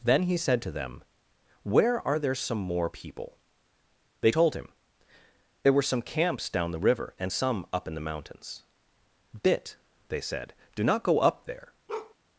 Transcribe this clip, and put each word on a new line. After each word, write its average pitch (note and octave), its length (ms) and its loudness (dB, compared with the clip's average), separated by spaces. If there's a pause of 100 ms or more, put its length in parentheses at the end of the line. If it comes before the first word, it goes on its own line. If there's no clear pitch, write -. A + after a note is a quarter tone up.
Then C3+ 200 4
he F3+ 140 0
said B2+ 260 2
to E2+ 80 -6
them, C2+ 320 -8 (600)
"Where F#3+ 420 2
are C#3+ 120 0
there C#3 180 0
some - 220 -4
more F2 320 0
people?" - 520 -10 (840)
They A2+ 100 6
told D#3 260 4
him D#2+ 140 -8 (960)
there C#3 100 8
were C3+ 100 4
some B2 200 -2
camps D#3+ 480 -2
down F2 220 0
the E2+ 160 2
river A#2+ 300 0
and F#2 140 -2
some A#2+ 420 -2
up - 140 -2
in D#2+ 80 -6
the D#2 60 -4
mountains, - 640 -8 (760)
bit - 360 0 (320)
they D2+ 120 -4
said, B1+ 320 -8 (220)
"Do G#2 80 -2
not F#3+ 220 0
go F3 160 2
up - 240 2
there. - 280 -12 (640)